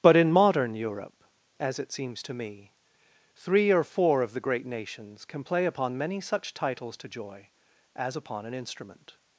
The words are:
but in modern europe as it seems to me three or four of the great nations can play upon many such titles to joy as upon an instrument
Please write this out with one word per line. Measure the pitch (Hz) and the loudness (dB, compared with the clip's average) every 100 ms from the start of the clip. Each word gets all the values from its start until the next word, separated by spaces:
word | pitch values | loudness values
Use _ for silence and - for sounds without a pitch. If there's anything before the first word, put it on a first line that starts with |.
but | 170 165 | 10 8
in | 165 | 8
modern | 175 202 160 123 | 6 6 4 -2
europe | 110 110 101 - _ _ _ _ _ | -4 -6 -6 -12 _ _ _ _ _
as | 139 131 | -6 -6
it | 131 | -10
seems | - 131 113 | -8 -10 -10
to | - | -12
me | 123 110 101 101 _ _ _ _ _ _ | -10 -10 -12 -20 _ _ _ _ _ _
three | _ - 196 208 | _ 0 2 4
or | 180 | 4
four | 147 - 175 139 | 2 2 4 4
of | 117 | 0
the | 117 | -2
great | 135 123 | -2 -2
nations | 127 117 104 - 104 104 | -4 -8 -10 -14 -16 -18
can | - 147 | -12 -12
play | 135 180 180 | -4 -2 0
upon | 143 127 127 | -2 -4 -2
many | 156 196 | -4 -6
such | - 202 - | -4 -6 -6
titles | - 143 127 120 - | -6 -4 -4 -10 -12
to | 98 | -14
joy | 120 101 101 98 _ _ _ _ - | -12 -14 -16 _ _ _ _ _ -8
as | 127 127 | -6 -6
upon | - 107 110 | -8 -8 -6
an | |
instrument | 127 120 - 104 95 - _ _ | -10 -10 -14 -16 -18 -20 _ _